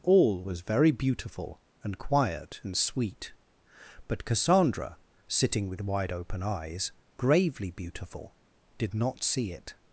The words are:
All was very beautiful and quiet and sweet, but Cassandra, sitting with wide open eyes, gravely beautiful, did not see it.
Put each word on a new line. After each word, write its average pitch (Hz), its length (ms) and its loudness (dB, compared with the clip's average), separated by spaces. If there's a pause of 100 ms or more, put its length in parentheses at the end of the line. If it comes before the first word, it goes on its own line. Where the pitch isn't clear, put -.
All 131 400 6
was 92 200 -6
very 135 300 4
beautiful - 680 -4 (220)
and 104 140 -4
quiet 98 640 0
and 95 140 -6
sweet, - 560 -4 (760)
but - 160 -4
Cassandra, 131 720 2 (300)
sitting 107 400 0
with 92 140 -8
wide 98 320 -2
open 87 280 -4
eyes, 87 520 -4 (240)
gravely 139 520 2
beautiful, - 640 -10 (420)
did 104 160 -2
not 117 300 -2
see 113 280 -2
it. - 240 -12 (180)